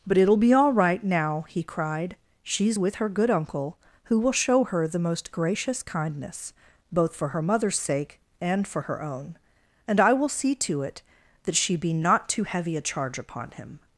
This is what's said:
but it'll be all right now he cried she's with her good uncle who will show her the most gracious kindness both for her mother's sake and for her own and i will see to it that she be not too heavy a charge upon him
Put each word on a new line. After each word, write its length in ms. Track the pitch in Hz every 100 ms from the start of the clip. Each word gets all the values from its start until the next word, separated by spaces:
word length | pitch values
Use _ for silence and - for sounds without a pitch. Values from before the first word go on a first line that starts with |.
| -
but 100 | 185
it'll 200 | 190 214
be 160 | 233
all 200 | 262 285
right 300 | 233 180 185
now 420 | 196 175 156 151 160
he 160 | 180
cried 520 | 165 - 156 156 180 - _ _
she's 360 | - - 208 208
with 180 | 185
her 140 | - 214
good 200 | 190 233
uncle 480 | 185 156 147 139 - _ _
who 140 | - 220
will 120 | 247
show 320 | 247 - 254
her 220 | 254 175 160
the 120 | 175
most 320 | 170 165 -
gracious 520 | - 165 214 - 254
kindness 680 | - 165 156 147 - - - _ _ _ _
both 240 | 170 165
for 140 | - 147
her 120 | 165
mother's 380 | 160 220 214 -
sake 420 | - 143 143 _ _ _
and 260 | 175 196 196
for 160 | 160
her 200 | 143 -
own 340 | 151 131 156 170 _ _ _ _ -
and 120 | 208
i 140 | 202
will 160 | 262 285
see 260 | - 262
to 280 | 277 - 147
it 180 | 139 - _ _ _ _
that 100 | -
she 200 | 160 -
be 180 | 170 170
not 360 | 160 165 214 -
too 140 | -
heavy 320 | 202 180 170 156
a 40 |
charge 380 | - - 131 131
upon 320 | - 120 120
him 280 | - 113 151 _